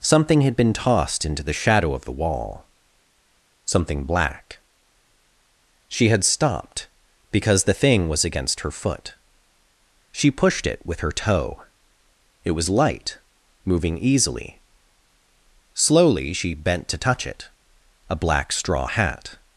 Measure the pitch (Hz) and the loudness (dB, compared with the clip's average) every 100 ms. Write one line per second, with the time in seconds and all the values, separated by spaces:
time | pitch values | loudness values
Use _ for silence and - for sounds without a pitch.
0 | - 156 156 156 135 117 117 107 127 110 | 4 2 4 4 4 2 2 2 2 2
1 | 73 - 80 76 73 78 - 107 82 65 | 0 -4 -4 -4 -4 -2 2 2 2 -4
2 | - 64 80 65 52 - _ _ _ _ | -8 -6 -4 -4 -8 -12 _ _ _ _
3 | _ _ _ _ _ _ - - 80 73 | _ _ _ _ _ _ -2 -2 0 -6
4 | 67 87 78 - _ - _ _ _ _ | -2 0 0 -4 _ -20 _ _ _ _
5 | _ _ _ _ _ _ _ _ _ - | _ _ _ _ _ _ _ _ _ 2
6 | 110 110 - - 151 80 - - - _ | 4 4 2 2 0 -2 -8 -14 -14 _
7 | _ _ _ 104 113 98 - - 139 113 | _ _ _ 0 2 2 2 2 4 4
8 | 82 76 85 76 65 - 76 - 101 - | 2 0 -2 -2 -4 -4 -6 -4 -4 -4
9 | - - _ _ _ _ _ _ _ _ | -12 -20 _ _ _ _ _ _ _ _
10 | _ - 147 - 190 - - - - 82 | _ 0 0 4 0 2 -6 -6 -8 -4
11 | 78 - - 92 62 - - _ _ _ | -4 -4 0 0 0 -10 -20 _ _ _
12 | _ _ _ _ - 80 82 104 143 - | _ _ _ _ -4 -2 0 2 0 -2
13 | - - _ _ _ _ 95 87 82 80 | -10 -14 _ _ _ _ -2 0 0 -2
14 | 120 135 82 58 - - _ _ _ _ | 0 2 0 -4 -12 -20 _ _ _ _
15 | _ _ _ _ _ _ _ - - 151 | _ _ _ _ _ _ _ -2 4 6
16 | 175 85 69 90 87 78 82 87 - 78 | 6 4 -2 -6 -6 -4 -2 -2 -4 -4
17 | 123 131 - - - _ _ _ _ _ | -2 -2 -4 -12 -18 _ _ _ _ _
18 | - 85 85 73 69 - - 73 65 - | -8 -2 0 0 -2 -6 -2 -2 -2 -2
19 | 92 - - - _ | -2 -4 -16 -20 _